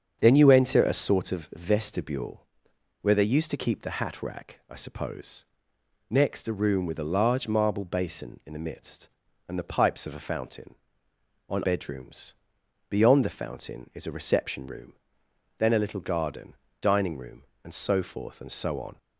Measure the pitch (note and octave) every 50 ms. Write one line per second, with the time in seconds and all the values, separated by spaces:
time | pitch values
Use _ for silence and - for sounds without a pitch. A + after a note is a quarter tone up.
0 | _ _ _ _ A2+ A#2 C3 D3 D3 C3+ C3 C3 B2+ - - B2+ F2 - - -
1 | - - G2+ F#2 F2 - F#2+ F2 D#2+ - - - F2 F2 G#2+ G#2+ G#2+ - - F2+
2 | D2+ - D2 C2 A#1+ G1+ G1+ - _ _ _ _ _ _ _ _ _ _ _ _
3 | - G#2 G#2 G2 G#2 G#2 B2 D3+ D#3+ - - C3 - B2 G#2 - - F2+ - -
4 | A2+ F#2 - - - A1 - - - - - _ _ _ - - - - _ -
5 | C#2+ A#1+ G1+ G1+ - - - - _ _ _ _ _ _ _ _ _ _ _ _
6 | _ _ A2+ C3+ D3 B2 - - - A2+ G#2+ F#2+ G#2 G#2 G2+ F#2+ F2+ E2+ D#2+ D#2
7 | D2+ D#2 F2 G2 G#2+ A#2+ B2 C3 - A2 G#2+ A2 G#2+ G#2+ F#2+ G2 G2+ F2 - F2+
8 | F#2 E2+ - - C2+ A#1+ G#1+ - _ - D2+ D2+ D#2+ E2 C2 - - - - -
9 | - _ _ _ _ _ _ _ _ - F2+ F2 E2+ - - - A#2+ G2 - -
10 | - D#2 D2 D2 - - E2 D2 B1+ - - - - - - _ _ _ _ _
11 | _ _ _ _ _ _ _ _ _ _ G2 G2 - F#2 F2+ F2 - - C#2 C2
12 | B1+ - - - - - _ _ _ _ _ _ _ _ _ _ _ _ G2+ G#2
13 | G#2+ A#2 C#3 C#3+ A#2 G2 - - - A1 B1 - - - A1+ A#1 - - _ -
14 | - E2+ C#2+ D2+ - - - - - - - - C2+ C2 A#1 A1+ A#1+ - - _
15 | _ _ _ _ _ _ _ _ _ _ _ _ A2 A2+ A#2 G#2+ G#2+ G2 - G2
16 | F2 - F2 E2+ D#2+ D2+ C#2+ B1 G1+ - - _ _ _ _ _ - G#2 G2 G2+
17 | G2 F2+ D#2+ C2+ B1+ A#1 A1+ A#1 C2 _ _ _ _ F2 F2 - - - G2+ F#2+
18 | F2+ - - - A#1+ A1+ - - B1+ C#2 - - - E2+ D2+ C2+ A1+ G1+ - _
19 | _ _ _